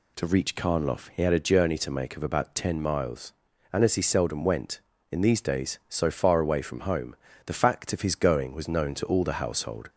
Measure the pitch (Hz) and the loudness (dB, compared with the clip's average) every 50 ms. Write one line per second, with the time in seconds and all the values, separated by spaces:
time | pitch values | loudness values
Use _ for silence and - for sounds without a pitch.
0 | _ _ _ - - 80 92 95 76 - - - - 87 85 82 76 69 60 - | _ _ _ -6 0 2 2 2 2 0 -6 -2 0 0 2 2 0 0 -2 -4
1 | - - - - 87 90 87 82 76 - 92 92 87 82 80 76 - - 69 67 | -8 -12 -4 0 2 2 2 2 4 4 6 6 6 4 0 -2 -4 -4 -4 -4
2 | 65 - - 71 73 69 80 76 67 - _ - - 90 82 78 78 76 76 73 | -6 -6 -6 -6 -6 -2 -2 -2 -4 -4 _ -4 -2 -2 -2 -2 -2 -2 -2 -2
3 | 65 60 58 - - - _ _ _ _ _ _ _ _ - 101 117 110 - 101 | -4 -6 -8 -12 -14 -20 _ _ _ _ _ _ _ _ 2 2 2 4 2 0
4 | 92 - - 98 90 78 78 76 80 92 87 69 50 - - - _ _ _ _ | -2 2 2 2 2 2 -2 0 0 0 0 0 -4 -8 -12 -14 _ _ _ _
5 | _ _ - 85 95 113 117 110 _ - 69 65 67 - - - _ _ - - | _ _ -2 2 2 2 2 2 _ -2 -2 -2 -4 -6 -10 -12 _ _ -4 -2
6 | 85 80 78 - - 92 85 82 78 76 78 71 - - 64 60 - 95 92 71 | -2 -2 0 2 2 4 4 4 2 0 0 -2 -2 -6 -10 -8 -4 -4 -4 -4
7 | 62 62 - _ _ - - - _ - 87 - - 120 - - - - - - | -4 -8 -14 _ _ -20 -20 -18 _ -10 -2 2 2 2 2 0 -6 -8 -6 -2
8 | - 95 85 _ - 90 80 71 67 65 65 78 73 85 85 82 76 71 67 - | -2 -2 0 _ 4 4 4 4 0 -4 -8 -8 -4 -2 0 0 0 -2 -2 -4
9 | - - 92 92 87 78 71 - 69 57 53 - - 62 55 57 - - _ | -2 0 0 2 2 0 -2 -4 -4 -4 -4 -6 -6 -6 -8 -10 -12 -16 _